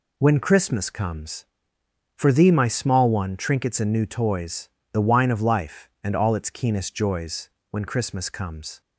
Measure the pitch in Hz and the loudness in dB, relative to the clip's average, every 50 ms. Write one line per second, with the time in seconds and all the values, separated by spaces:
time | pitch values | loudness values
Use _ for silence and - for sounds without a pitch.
0 | _ _ _ _ 135 147 147 135 - - 196 190 - - 135 104 90 - - - | _ _ _ _ 4 4 4 2 2 4 2 2 2 0 -4 -4 -4 -6 -6 -4
1 | 101 87 80 78 76 76 - - _ _ _ _ _ _ _ _ _ _ _ _ | -6 -4 -4 -8 -10 -12 -14 -16 _ _ _ _ _ _ _ _ _ _ _ _
2 | _ _ _ - - 143 127 139 175 185 175 147 123 117 - - - 139 131 131 | _ _ _ 0 2 2 6 6 6 6 6 4 2 2 0 -2 0 2 4 4
3 | 127 120 110 104 95 95 95 92 - - 143 127 - 127 - - 113 104 110 113 | 4 4 2 0 0 -2 -6 -6 -2 -2 -2 -2 -2 -4 -2 -2 -2 0 0 0
4 | 110 - - - 117 110 98 90 85 82 - - - _ _ _ _ _ - 110 | -2 -2 -2 -2 0 0 0 -2 -4 -8 -10 -12 -12 _ _ _ _ _ -2 0
5 | 104 110 117 123 127 127 117 101 110 113 113 101 82 76 - - - _ _ _ | 2 4 4 4 4 2 0 0 0 0 0 0 -2 -6 -14 -20 -20 _ _ _
6 | - 101 101 85 104 113 113 101 - - _ - - 117 107 98 90 - _ - | -6 -4 0 2 2 2 0 0 -4 -8 _ -4 -2 -2 -2 -2 -4 -6 _ -2
7 | 107 101 92 85 82 80 - - - _ _ _ _ _ - 107 104 - - 127 | -2 -2 -2 -4 -6 -8 -10 -12 -12 _ _ _ _ _ -6 -6 -6 -4 -4 -4
8 | 117 - - 95 87 - - - 98 85 80 78 76 - - - _ _ _ | -4 -4 -6 -8 -8 -8 -8 -8 -8 -8 -8 -12 -14 -14 -16 -18 _ _ _